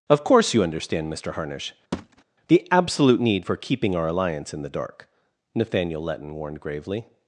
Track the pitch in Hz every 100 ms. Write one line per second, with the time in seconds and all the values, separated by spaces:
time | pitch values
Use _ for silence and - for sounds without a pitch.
0 | _ 147 - 247 214 113 87 78 - 90
1 | 78 76 - 82 76 69 - _ _ -
2 | - _ _ _ _ 165 - 180 175 -
3 | 139 117 120 98 - 92 - 139 107 87
4 | 80 87 92 76 71 76 71 73 60 -
5 | - _ _ _ _ 113 110 101 87 78
6 | 82 76 73 76 76 76 80 73 76 104
7 | 117 _